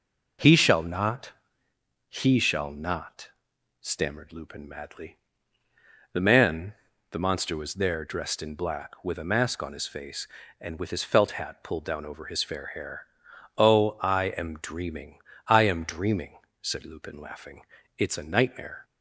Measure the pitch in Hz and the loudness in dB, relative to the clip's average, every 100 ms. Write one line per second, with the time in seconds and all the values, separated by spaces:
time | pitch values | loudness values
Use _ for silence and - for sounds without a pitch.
0 | _ _ _ _ 143 160 - 85 85 87 | _ _ _ _ 8 10 8 4 2 -2
1 | 107 131 - _ _ _ _ _ _ _ | -2 -2 -12 _ _ _ _ _ _ _
2 | _ - 131 127 - 78 71 73 82 85 | _ 0 4 4 2 -2 -6 -6 -4 -4
3 | - - - _ _ _ _ _ - - | -6 -18 -20 _ _ _ _ _ -10 -2
4 | 76 73 73 82 78 73 73 71 76 - | -2 -4 -14 -14 -14 -14 -14 -14 -14 -14
5 | 80 _ _ _ _ _ _ _ _ - | -16 _ _ _ _ _ _ _ _ -20
6 | _ 90 98 123 104 80 95 - _ _ | _ 0 6 6 6 2 -10 -14 _ _
7 | _ 85 92 92 - 80 76 95 95 82 | _ -4 0 0 -2 -6 -6 -4 -2 -2
8 | 78 85 78 - 78 76 87 73 - - | -6 -8 -6 -8 -8 -6 -6 -6 -10 -10
9 | - 82 80 110 123 - 71 71 - 73 | -6 -6 -2 0 0 -4 -8 -8 -10 -10
10 | 71 - - - - _ - 80 85 87 | -12 -12 -14 -16 -20 _ -12 -8 -6 -6
11 | - 113 104 - 76 - - 85 73 78 | 4 4 4 -2 -10 -12 -6 -6 -4 -6
12 | 73 73 78 78 - 76 69 80 71 71 | -6 -12 -8 -6 -6 -6 -10 -10 -12 -12
13 | - _ - - - - 110 107 107 - | -16 _ -20 -20 -14 6 8 8 4 0
14 | 95 95 95 - 82 76 - 80 87 76 | 0 2 0 -2 -6 -8 -8 -6 -6 -8
15 | 67 71 _ - - 113 107 85 82 80 | -14 -20 _ -20 4 6 6 0 -6 -4
16 | 101 98 80 - _ _ - - - 78 | -2 -2 -4 -16 _ _ -8 -8 -10 -14
17 | - 73 73 - 71 69 _ - _ - | -14 -14 -14 -14 -16 -20 _ -20 _ -4
18 | 98 - 76 95 131 - - - - _ | -4 -4 0 0 0 -4 -14 -16 -20 _